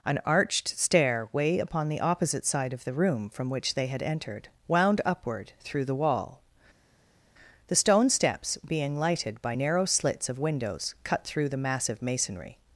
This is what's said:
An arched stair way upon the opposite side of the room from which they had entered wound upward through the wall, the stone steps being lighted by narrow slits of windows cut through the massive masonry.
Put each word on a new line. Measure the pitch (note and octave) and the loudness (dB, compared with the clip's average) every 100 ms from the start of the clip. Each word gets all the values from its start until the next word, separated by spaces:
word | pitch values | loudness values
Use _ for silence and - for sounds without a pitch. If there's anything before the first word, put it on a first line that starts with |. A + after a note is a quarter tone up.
An | - C#3+ | -2 -2
arched | - E3 - - - | 2 2 2 -2 -4
stair | - - F3 C3+ A#2 A2+ | -2 2 4 4 0 -2
way | C#3+ D3 F3+ | 0 2 0
upon | - E3 D3+ | 0 -2 -2
the | D3+ | 0
opposite | E3 F3 E3+ C#3 | 0 0 0 0
side | - C#3+ C3 | -2 -2 -4
of | B2+ | -6
the | - | -6
room | C3 F#3+ B2 G#2 | 0 2 0 -4
from | - C3 | -4 -4
which | C3 - | -2 -2
they | - C3 | -2 -2
had | C3 | -2
entered | C3 D#3 - G#2 - _ - | -2 -4 -6 -12 -14 _ 0
wound | E3+ G3 G#3 | 4 4 4
upward | - F3+ B2 A2 - - | 2 -2 -4 -6 -8 -16
through | - C#3+ | -6 -2
the | C3 | -2
wall, | C3+ D#3 A#2 - - _ _ _ _ _ _ _ _ _ - - - - | 0 2 0 -2 -14 _ _ _ _ _ _ _ _ _ -20 -20 -20 -2
the | |
stone | F3+ - G3+ B3+ | 2 6 6 6
steps | - C#3+ - - - - | 4 2 0 -6 -8 -4
being | D#3+ C#3+ D3 | -2 -2 0
lighted | D#3+ E3 - A2 | 0 0 -4 -6
by | A#2+ | -4
narrow | A#2+ C#3+ F3 F#3 | -2 0 2 2
slits | - D3 - - | 2 0 -2 -6
of | B2+ | -2
windows | D#3 D3 A2 - - - | -2 0 -4 -4 -8 -10
cut | - - | -4 -4
through | - D#3 D3 | -2 -2 -2
the | C3+ | -2
massive | C3+ C3 - G#2+ | -2 -2 -2 -4
masonry. | B2 B2+ - F2+ - - _ | -4 -2 -4 -6 -12 -18 _